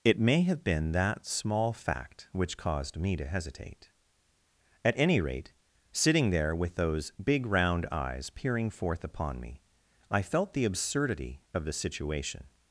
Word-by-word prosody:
It 115 0 +6
may 125 +9 +6
have 180 -3 +1
been 80 0 +1
that 95 +5 +1
small 110 +2 +1
fact 115 - -6
which 95 -1 -2
caused 75 -3 -4
me 95 +3 0
to 75 - -6
hesitate. 90 +3 -8 0.9
At - - +5
any - - +6
rate, 65 +1 -6 0.4
sitting 155 - +5
there 80 -2 +1
with 90 +1 -2
those 80 -3 -1
big 140 +2 +3
round 90 -5 +3
eyes 65 -5 -4
peering 115 -4 -1
forth 85 -3 -4
upon 70 -6 -5
me, - - -13 0.5
I 100 0 +2
felt 190 - 0
the 135 -4 +1
absurdity 90 - -1
of - - -2
the - - -4
situation. 75 -1 -4
90 Hz, 155 wpm, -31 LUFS, 75-115 Hz, 0.9 s, It